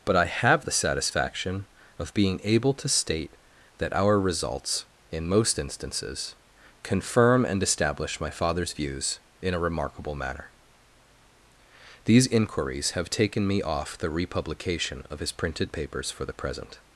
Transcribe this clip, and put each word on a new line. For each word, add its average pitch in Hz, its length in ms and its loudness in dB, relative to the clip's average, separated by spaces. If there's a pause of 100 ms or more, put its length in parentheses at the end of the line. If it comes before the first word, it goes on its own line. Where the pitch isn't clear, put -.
But 98 100 2
I 87 100 6
have 135 400 2
the - 80 -6
satisfaction 80 920 -2 (320)
of 82 160 -8
being 95 300 2
able 117 300 4
to 139 140 -6
state - 480 -2 (440)
that - 160 -2
our 101 240 6
results 80 680 -2 (260)
in 82 160 -4
most 107 320 2
instances - 760 -8 (480)
confirm 120 600 4
and 92 180 0
establish 78 600 0
my 76 80 -4
father's 85 440 -2
views 67 460 -4 (220)
in 92 120 -2
a 87 60 -2
remarkable 76 560 -2
manner. 67 360 -8 (1500)
These 123 220 8
inquiries 71 640 0
have 87 180 -4
taken 107 360 0
me 98 160 2
off 73 380 -4
the 85 140 -2
republication 80 960 -4
of 73 100 -10
his 80 120 -4
printed 87 400 -4
papers 69 400 -6
for - 140 -8
the 67 80 -10
present. - 460 -8 (160)